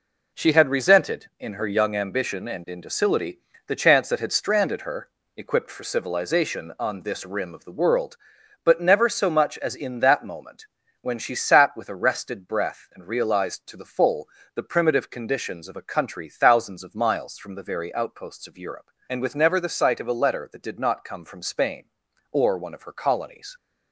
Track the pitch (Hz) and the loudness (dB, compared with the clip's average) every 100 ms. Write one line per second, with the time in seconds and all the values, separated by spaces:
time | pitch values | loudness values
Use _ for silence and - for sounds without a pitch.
0 | _ _ _ - 165 151 143 135 127 196 | _ _ _ 0 4 6 6 2 6 6
1 | - - - _ 120 101 107 101 107 104 | 6 -6 -8 _ -10 -6 0 2 2 2
2 | 98 110 123 95 113 95 87 90 - - | -2 -2 -4 -6 -6 -10 -10 -12 -8 -2
3 | 202 139 87 - _ - - 135 170 139 | 2 2 0 -8 _ -20 -8 2 6 6
4 | - 120 110 - - 214 170 95 82 80 | 4 -4 -2 -4 0 0 0 -4 -6 -10
5 | - _ _ - - 131 - - 113 120 | -12 _ _ -18 -2 -2 -2 -14 -4 -4
6 | 90 87 90 170 156 92 82 - 113 98 | -2 -4 0 0 0 -6 -10 -6 -6 -4
7 | 104 98 92 101 90 82 - 95 175 110 | -6 -8 -6 -6 -6 -10 -14 -2 2 2
8 | 73 - _ _ _ _ - 165 175 196 | 0 -12 _ _ _ _ 2 4 6 4
9 | 226 - 190 156 147 - 131 98 135 123 | 4 0 2 2 2 -2 -8 -6 -6 2
10 | 131 143 107 82 64 - - _ _ _ | 4 4 0 -10 -12 -20 -20 _ _ _
11 | 123 120 - 127 - 160 139 113 107 95 | -6 -6 -6 -6 6 6 6 0 -12 0
12 | 117 123 - 113 90 107 85 - - 95 | 0 0 -8 -10 -4 0 0 -4 -20 -20
13 | 87 120 110 104 95 - - 92 92 - | -6 -2 0 2 0 -4 -14 -18 -12 2
14 | 151 78 - _ _ - - 170 165 135 | 2 2 -8 _ _ -10 -2 2 4 2
15 | - 123 113 131 - 87 85 92 - 156 | -2 -10 -4 -4 -4 -10 -12 -14 -4 -4
16 | 135 - 78 - 131 120 107 90 92 107 | -2 -8 -12 4 6 6 2 -12 -12 -2
17 | 117 92 64 - 101 95 95 90 85 - | 0 0 -6 -14 -12 -12 -6 -6 -4 -6
18 | 117 - 87 - - 90 87 - _ _ | -6 -8 -14 -14 -18 -12 -12 -12 _ _
19 | _ 127 123 143 160 180 170 - 139 120 | _ -4 -4 2 2 2 -4 0 0 0
20 | 117 120 135 90 71 - 110 98 127 - | -4 0 0 0 -10 -12 -12 -4 -2 -2
21 | - 95 82 92 - - 127 78 _ _ | -8 -12 -12 -12 -8 -2 -2 -2 _ _
22 | _ _ _ 147 120 92 85 78 - - | _ _ _ 2 2 2 -6 -12 -16 -4
23 | 139 117 76 - - - _ _ _ | 0 0 -4 -14 -20 -20 _ _ _